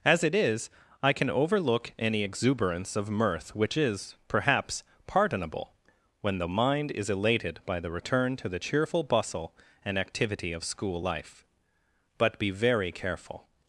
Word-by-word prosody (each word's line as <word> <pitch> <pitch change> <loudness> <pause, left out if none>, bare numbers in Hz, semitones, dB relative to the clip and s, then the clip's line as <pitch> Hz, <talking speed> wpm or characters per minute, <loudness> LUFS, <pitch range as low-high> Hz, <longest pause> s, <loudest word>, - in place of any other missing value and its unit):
As 165 +3 +7
it 160 - +3
is, 115 - +2 0.3
I - - +7
can - - 0
overlook 150 - +2
any 110 -2 +1
exuberance 100 -3 0
of 105 0 -2
mirth 105 -7 -1
which 110 +7 0
is, 105 -10 0
perhaps, - - +2 0.2
pardonable - - 0 0.5
when 100 -2 -1
the 85 -2 -2
mind 135 - +1
is 105 +1 -4
elated 105 -3 +1
by 95 -3 -2
the 85 0 -7
return 125 +9 0
to - - -6
the 90 - -4
cheerful 155 - +1
bustle 115 -7 -1 0.3
and 100 -1 0
activity 95 -2 -2
of 85 0 -8
school 85 0 -4
life. 90 -1 -5 0.7
But - - +3
be 100 -2 +1
very 100 -3 +2
careful." - - -7
105 Hz, 155 wpm, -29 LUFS, 95-125 Hz, 0.7 s, As